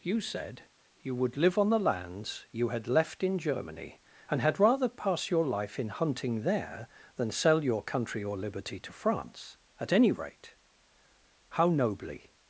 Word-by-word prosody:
you 195 +6 0
said, 215 - -7 0.4
"You 130 -1 -5
would 125 +1 -1
live 180 +6 +4
on 205 0 +4
the 225 0 +4
lands 95 - -3
you 120 0 -1
had 115 -2 -5
left 160 +9 +1
in 190 0 +1
Germany, 125 - -5 0.3
and - - 0
had 155 +6 +2
rather 250 +4 +6
pass 195 -7 -2
your 165 -2 +3
life 105 -7 -3
in 120 -5 -3
hunting 125 -5 -2
there - - -2 0.3
than 115 -4 -2
sell 160 +2 +4
your 115 -5 0
country 115 -4 -3
or 100 0 -4
liberty 100 +1 -7
to - - -13
France - - -4 0.2
at - - 0
any - - +7
rate!" - - -10 0.9
How 170 +1 +3
nobly 125 - -2
130 Hz, 170 wpm, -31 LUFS, 110-175 Hz, 0.9 s, any